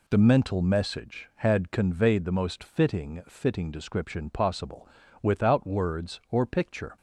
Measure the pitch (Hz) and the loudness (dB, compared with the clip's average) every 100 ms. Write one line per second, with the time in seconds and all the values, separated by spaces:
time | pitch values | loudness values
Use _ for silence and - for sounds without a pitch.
0 | _ 107 110 131 - 95 90 101 101 - | _ 6 8 6 2 0 2 2 0 -8
1 | 113 - - _ 113 104 87 - 95 85 | -12 -20 -20 _ 2 2 0 -2 -2 2
2 | 113 104 85 92 90 - - - 156 95 | 2 2 0 -2 -2 -6 -8 -2 0 0
3 | 73 80 - - 131 104 82 76 - 95 | -8 -14 -16 -4 -4 -2 -6 -8 -6 -6
4 | 82 85 76 - 101 - - - - - | -4 -8 -8 -2 -2 -2 -12 -14 -20 -20
5 | - - 104 101 113 139 95 101 90 80 | -20 -4 -2 2 2 2 0 -2 -2 -4
6 | 87 - _ 117 123 - 175 - - - | -8 -14 _ -2 -2 -4 -4 -10 -14 -14